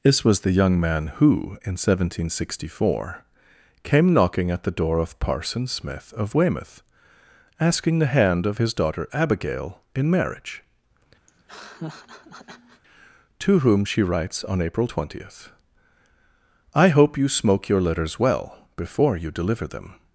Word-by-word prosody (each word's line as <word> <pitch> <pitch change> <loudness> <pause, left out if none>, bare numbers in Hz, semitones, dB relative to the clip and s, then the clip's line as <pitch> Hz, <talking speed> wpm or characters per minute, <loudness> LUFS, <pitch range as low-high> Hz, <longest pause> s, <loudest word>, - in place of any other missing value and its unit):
This 140 -1 +5
was 110 -4 +5
the 95 - -1
young 95 -1 +3
man 80 -2 -1
who, 125 - +2
in 95 -2 -6
seventeen 90 -3 -1
sixty - - -6
four, - - -2 0.6
came 165 +5 +4
knocking 90 - +2
at 90 0 -4
the 100 -4 -5
door 80 -1 0
of 80 0 -4
Parson 120 +2 -4
Smith - - -8
of 105 0 -5
Weymouth, 170 +4 -1 0.8
asking 165 0 +1
the 150 -4 +1
hand 95 -7 +3
of 105 +1 -3
his 115 -2 0
daughter 80 -7 -3
Abigail - - -3
in 135 +4 0
marriage; 180 +1 -2 2.8
to 195 -2 +4
whom 105 -7 +4
she 105 +2 0
writes 90 -4 -3
on 95 -2 -2
April 115 +9 -2
twentieth: 120 - -10 1.2
"I 190 - +7
hope 145 -1 +5
you 140 0 +2
smoke 100 -7 +1
your 100 -2 +3
letters 80 -2 -3
well, - - -1
before - - 0
you 80 -2 -8
deliver 110 +9 -3
them. - - -15
100 Hz, 140 wpm, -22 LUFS, 90-140 Hz, 2.8 s, I